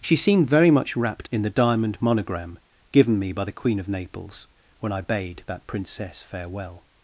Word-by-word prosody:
She 165 - +4
seemed 185 -2 +4
very 160 +3 +7
much 135 -4 +2
wrapped 120 -3 -3
in 110 -3 -1
the 105 - -1
diamond 115 -3 +1
monogram 90 -7 -2 0.3
given 120 -7 +6
me 95 -1 -4
by 100 0 -4
the 100 - -9
Queen 115 -5 -1
of 95 +1 -9
Naples 95 -3 -9 0.3
when 110 -2 -5
I 95 - -4
bade 95 -2 -5
that - - -10
Princess 95 -4 -7
farewell. 90 -1 -11
105 Hz, 190 wpm, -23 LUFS, 95-120 Hz, 0.3 s, very